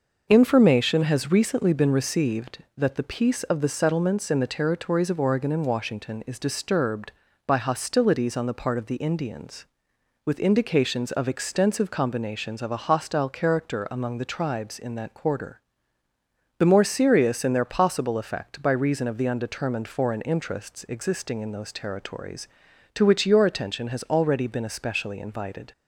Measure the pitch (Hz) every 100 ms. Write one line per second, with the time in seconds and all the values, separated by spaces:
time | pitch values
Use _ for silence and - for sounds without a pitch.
0 | _ _ _ 214 247 269 208 123 - 160
1 | 160 143 135 196 226 - 190 143 143 135
2 | 135 170 139 110 123 - _ - 139 -
3 | - - 240 247 - 160 143 - 160 160
4 | 180 202 - 147 127 - 151 170 - 170
5 | 175 170 135 131 143 160 135 113 - 107
6 | - 110 117 127 143 - - 185 120 107
7 | 107 _ _ _ - 135 123 123 - 254
8 | 226 143 120 127 123 117 135 120 110 127
9 | 151 165 127 78 - - - _ _ _
10 | _ _ - 143 185 208 233 151 127 123
11 | 123 - 127 131 - - 202 208 202 -
12 | 127 120 110 107 - 110 117 117 - 160
13 | - 156 135 - 165 165 - 113 101 127
14 | 120 120 123 - 160 117 107 - 120 117
15 | 110 - 156 139 - - _ _ _ _
16 | _ _ _ _ _ _ 170 196 196 -
17 | 269 208 120 120 131 127 120 - 185 -
18 | 123 113 - - - - 143 131 143 139
19 | 123 113 127 123 120 - 131 117 110 -
20 | 127 110 - 160 - 101 - - - 117
21 | - 180 - 113 107 104 107 - 107 98
22 | - - - - - _ _ _ _ -
23 | 202 196 196 214 202 - 101 - 117 123
24 | - 160 156 135 123 120 113 - 120 104
25 | 104 101 101 110 98 - 113 _